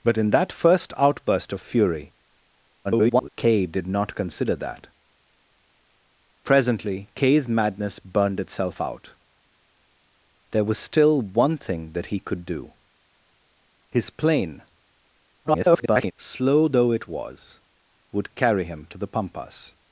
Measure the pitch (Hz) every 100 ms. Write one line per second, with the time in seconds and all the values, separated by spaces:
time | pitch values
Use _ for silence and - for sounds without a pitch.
0 | 117 110 107 123 185 - 165 180 - -
1 | 139 143 - 95 - 95 - 120 98 80
2 | 76 _ _ _ _ _ _ _ - 117
3 | 113 120 - - 117 110 87 92 90 101
4 | 101 - 92 - 117 80 71 55 - _
5 | _ _ _ _ _ _ _ _ _ _
6 | _ _ _ _ - 139 123 113 107 98
7 | 98 - 131 151 120 113 107 98 104 -
8 | 95 101 101 98 92 - 92 - 73 60
9 | - _ _ _ _ _ _ _ _ _
10 | _ _ _ _ _ 110 104 107 - -
11 | 151 151 101 104 139 160 - 85 80 85
12 | - 98 - 90 87 80 60 _ _ _
13 | _ _ _ _ _ _ _ _ _ 123
14 | - - 156 151 87 69 _ _ _ _
15 | _ _ _ _ - 156 - 165 - 107
16 | 95 - - - 131 147 160 127 120 113
17 | - 78 55 65 - - _ _ _ _
18 | _ 101 98 - 123 101 85 80 78 92
19 | 101 117 95 - 60 - - _ _